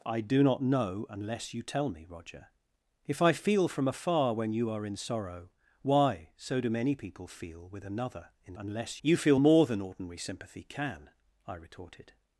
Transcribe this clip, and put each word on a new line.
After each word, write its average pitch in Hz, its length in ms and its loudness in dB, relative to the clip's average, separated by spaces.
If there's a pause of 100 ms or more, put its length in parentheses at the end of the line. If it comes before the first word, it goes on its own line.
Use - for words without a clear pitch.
"I 113 160 -2
do 135 220 4
not 135 180 6
know 117 480 0
unless 107 440 -8
you 117 80 -8
tell 139 280 -2
me, 80 160 -10
Roger. 85 420 -16 (580)
If - 160 -2
I 170 120 6
feel 196 340 2
from 135 200 0
afar 135 460 2
when 110 200 -2
you 113 160 0
are 107 160 -6
in 101 100 -6
sorrow, 92 540 -8 (320)
why, 131 560 2
so 131 240 -2
do 120 80 0
many 120 260 0
people 92 320 -12
feel 85 400 -14
with 98 160 -12
another 101 460 -8 (140)
in 90 140 -16
unless." 104 460 -8
"You 156 140 6
feel 139 240 6
more 151 280 8
than 107 160 -4
ordinary 90 360 -10
sympathy - 460 -12
can," 101 460 -10 (360)
I 92 100 -10
retorted. 85 580 -18 (260)